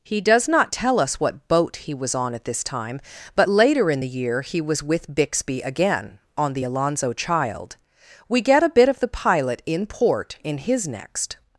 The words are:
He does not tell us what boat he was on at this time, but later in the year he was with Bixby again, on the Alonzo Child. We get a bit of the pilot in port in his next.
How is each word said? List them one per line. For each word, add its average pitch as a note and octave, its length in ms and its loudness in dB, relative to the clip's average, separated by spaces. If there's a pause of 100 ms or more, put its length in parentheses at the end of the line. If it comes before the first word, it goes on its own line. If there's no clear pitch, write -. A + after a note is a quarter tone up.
He G#3+ 180 -4
does A3 260 4
not D#4 240 2
tell B3 280 0
us C3+ 200 -2
what - 280 -4
boat E3 300 0
he - 160 -10
was C3 220 -4
on B2 180 -2
at A#2 120 -12
this - 180 -6
time, B2 360 -8 (360)
but F3+ 140 4
later A3 440 4
in C3+ 100 0
the C3 80 -4
year B2+ 340 -2
he E3 200 -4
was D3+ 220 -2
with D#3 300 -4
Bixby C#3 480 -2
again, C3 580 -2 (180)
on C#3+ 160 -2
the B2+ 120 -4
Alonzo C3+ 500 -2
Child. C3+ 640 -4 (520)
We A#3+ 120 2
get C4+ 220 6
a E4 60 2
bit B3+ 200 6
of C4 100 -2
the B3 80 0
pilot C#3+ 580 0
in E3+ 220 -2
port C#3 560 0
in D3 160 -6
his G3 300 -2
next. - 480 -10 (220)